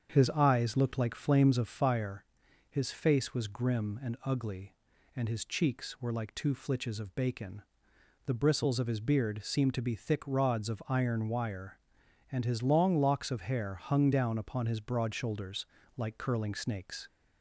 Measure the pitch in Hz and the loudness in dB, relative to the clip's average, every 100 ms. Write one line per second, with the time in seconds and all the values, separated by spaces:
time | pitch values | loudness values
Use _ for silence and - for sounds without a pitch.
0 | _ 143 127 156 143 123 117 131 135 - | _ 4 4 4 4 4 2 2 0 2
1 | 117 - - 143 139 127 113 - 135 120 | -4 -2 2 6 6 4 -2 0 0 0
2 | 101 98 _ _ _ _ _ 143 127 - | -4 -8 _ _ _ _ _ -4 -4 0
3 | 160 143 - 127 104 101 123 120 107 104 | 2 2 2 -4 -4 -2 0 0 -2 -4
4 | 135 117 139 131 110 95 95 _ _ _ | -6 -6 -4 -4 -4 -8 -12 _ _ _
5 | _ - 113 113 - - 156 - - - | _ -6 -4 -4 -6 0 0 0 -12 -8
6 | 120 113 110 - 147 131 - 131 123 107 | -4 -4 -6 -4 -2 -2 -4 -4 -2 -6
7 | 101 - 127 - 98 101 _ _ _ _ | -6 -2 -2 -4 -10 -12 _ _ _ _
8 | _ _ - 117 147 147 139 120 120 110 | _ _ -4 2 2 2 0 0 -2 -2
9 | 113 147 113 104 - - 135 123 120 113 | 0 2 0 -4 -4 0 2 0 -4 -4
10 | - 151 - 135 135 113 107 110 - 131 | -2 -2 0 0 2 0 -2 -6 -2 0
11 | 123 113 110 120 117 95 95 - _ _ | 2 0 0 -2 -4 -6 -12 -18 _ _
12 | _ _ _ 131 117 113 127 156 190 165 | _ _ _ -2 0 0 4 4 4 4
13 | 139 139 - 120 90 127 101 92 - 143 | 2 0 -2 -6 -2 -2 -4 -8 0 4
14 | 143 135 120 113 - 127 117 110 104 123 | 6 4 2 -2 -4 -4 -2 -4 -2 -2
15 | 113 - 117 107 95 101 - _ _ - | 0 -2 -4 -4 -6 -8 -12 _ _ -6
16 | 110 - - 120 107 101 - 101 - - | -6 -4 -2 0 0 -2 -4 -4 -8 -14
17 | - _ _ _ | -16 _ _ _